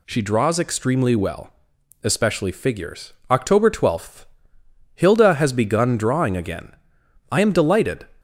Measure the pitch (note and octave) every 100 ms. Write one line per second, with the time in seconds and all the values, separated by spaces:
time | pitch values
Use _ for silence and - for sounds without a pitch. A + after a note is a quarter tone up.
0 | - B2+ G2+ G#2+ C#3+ E3+ E3 - C3 B2+
1 | B2 A#2 F#2 - - _ _ _ _ _
2 | G#2+ - G#2 - G2 - C3+ G#2+ D#2+ -
3 | - - _ B2+ - G3+ A3 - A#2 E2+
4 | - - - _ _ - - _ - -
5 | E3+ A3+ G#3+ C#3 D3 B2 G#2 G#2+ B2 A#2
6 | G#2+ D3 C#3+ F#2 E2+ E2 - _ _ _
7 | _ _ _ C#3 G#3+ F3 D#3 G#3+ B2 D#2+
8 | - -